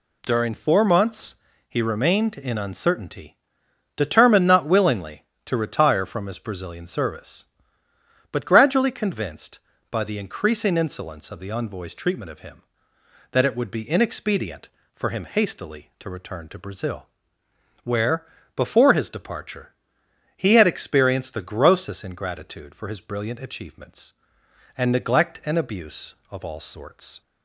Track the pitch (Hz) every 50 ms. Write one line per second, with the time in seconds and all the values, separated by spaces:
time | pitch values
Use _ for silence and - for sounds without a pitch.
0 | _ _ _ _ - - 120 117 120 117 110 - - 156 160 196 220 202 175 175
1 | 208 233 220 - - - - _ _ _ _ _ _ _ - 120 113 113 107 107
2 | 127 165 190 208 220 226 - - 131 127 120 107 101 98 95 - - 175 180 123
3 | 101 87 - - 78 76 _ _ _ _ _ _ _ _ _ _ _ _ _ -
4 | 147 139 - 220 240 247 220 196 180 180 185 180 143 151 180 202 196 160 123 98
5 | 82 78 76 - _ _ _ _ _ - 135 117 107 101 - - 156 147 117 98
6 | 95 - - 113 101 98 92 - _ 117 101 90 92 87 85 87 85 85 - 151
7 | 135 110 80 78 - - - - - _ _ _ _ _ _ _ _ _ _ _
8 | _ _ _ _ _ _ - 143 - - 208 220 269 269 269 269 254 262 262 -
9 | 220 196 139 107 104 85 - - - - - _ _ _ _ _ _ _ - 113
10 | 107 104 107 104 98 92 - - - 214 233 - - 202 175 165 165 147 - -
11 | 92 80 78 76 - - 101 87 95 98 107 120 117 104 98 92 87 85 - -
12 | - 180 190 139 98 82 78 - - 85 71 - _ _ _ _ _ _ _ _
13 | _ _ _ _ _ _ - 131 127 139 117 120 120 101 - 113 110 113 156 190
14 | 233 226 - - _ 214 208 175 113 85 73 71 - - _ _ _ _ _ _
15 | - 110 110 107 90 - - 214 220 - - - 92 78 78 76 - _ _ _
16 | - 101 90 90 - - 95 87 80 78 - 85 - 98 98 - - 143 95 73
17 | - _ _ _ _ _ _ _ _ _ _ _ _ _ _ _ _ 120 123 117
18 | 113 120 160 165 _ _ _ _ _ _ _ - 127 - - 220 262 285 196 165
19 | 107 - - 101 _ - 87 78 73 - - 76 - - _ _ _ _ _ _
20 | _ _ _ _ _ _ _ _ - 196 220 233 208 180 - - - - - 139
21 | 131 127 127 131 123 - - 110 90 85 104 107 131 165 190 185 - - 92 -
22 | - 95 90 - 98 90 87 82 - _ - - 76 87 - - 110 98 107 101
23 | _ - 101 101 104 110 120 - 131 107 - - 95 76 _ - - - _ -
24 | - - _ _ _ _ _ _ _ _ _ _ _ _ _ - 127 123 123 127
25 | - 113 120 143 170 170 - - - 151 156 170 151 131 110 90 80 78 - -
26 | - - - _ _ _ 101 92 - 85 78 80 - - - 82 71 76 - _
27 | - - - - _ _ _ _